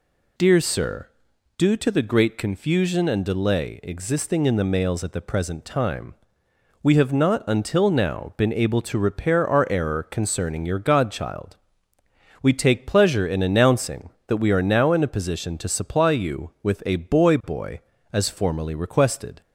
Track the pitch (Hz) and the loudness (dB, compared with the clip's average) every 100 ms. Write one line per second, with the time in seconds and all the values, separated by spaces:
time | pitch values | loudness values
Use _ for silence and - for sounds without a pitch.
0 | _ _ _ _ 185 175 - - 67 50 | _ _ _ _ 4 4 2 -2 -4 -6
1 | - _ _ _ _ - 185 220 240 196 | -14 _ _ _ _ 0 0 2 0 -2
2 | 107 117 113 - 104 95 151 175 185 175 | 0 2 2 0 -6 -4 -2 0 0 0
3 | 175 107 95 92 101 95 65 58 - 87 | 0 0 -2 -2 0 0 -2 -10 -12 -10
4 | 98 151 - 170 143 110 95 95 92 87 | -6 -6 -2 0 2 2 0 0 0 -2
5 | 92 - - 101 87 82 - 143 113 64 | -6 -10 -4 -4 -4 -8 -8 -4 -4 -4
6 | 58 - _ _ _ _ _ _ 143 151 | -12 -20 _ _ _ _ _ _ 4 4
7 | 131 139 160 220 - 107 104 165 202 151 | 4 2 2 0 0 -2 0 2 2 2
8 | 90 57 - - 110 110 113 117 - 113 | 0 -4 -12 -2 0 2 0 0 -2 -2
9 | 101 - 165 165 165 143 - 95 78 78 | 0 0 0 0 2 0 2 -2 0 -4
10 | - - 104 - 85 80 82 98 104 147 | -4 -4 -4 -2 -4 -4 -4 -2 2 2
11 | 117 - 65 50 50 _ _ _ _ _ | 0 -4 -8 -8 -16 _ _ _ _ _
12 | _ _ _ _ 135 131 139 123 - 202 | _ _ _ _ 0 2 2 0 2 4
13 | 202 123 90 95 92 101 127 123 - 71 | 4 2 0 0 2 4 4 2 -2 -10
14 | - _ _ 110 110 95 95 110 143 170 | -14 _ _ 0 2 2 2 2 2 2
15 | 147 107 87 82 90 82 - - - 156 | 0 -2 -4 -6 -6 -8 -6 -6 -4 0
16 | 160 143 87 67 - _ 101 98 - 90 | 0 0 -4 -6 -10 _ -4 -4 -2 -4
17 | 82 151 170 147 - 71 50 - _ _ | 0 4 4 2 -2 -8 -8 -12 _ _
18 | _ 107 98 - 92 80 80 78 87 - | _ -4 -4 -2 -2 -2 -4 -6 -2 0
19 | 139 - 71 - _ | 0 0 -14 -18 _